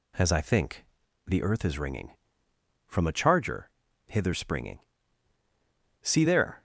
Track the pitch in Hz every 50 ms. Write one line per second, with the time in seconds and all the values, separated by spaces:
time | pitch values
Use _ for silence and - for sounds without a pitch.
0 | _ _ - - 92 85 85 76 - - 127 104 71 - - - _ _ _ _
1 | _ _ _ _ _ - 92 90 - 98 110 113 - 90 71 71 73 69 65 53
2 | 50 - - _ _ _ _ _ _ _ _ _ _ _ _ _ _ _ - 107
3 | 85 80 78 - - 147 180 175 117 - 62 50 - _ _ _ _ _ _ _
4 | _ - - 110 90 92 82 - - - 82 65 57 50 50 - _ _ _ _
5 | _ _ _ _ _ _ _ _ _ _ _ _ _ _ _ _ _ _ _ _
6 | - - - 160 160 160 180 160 - - - -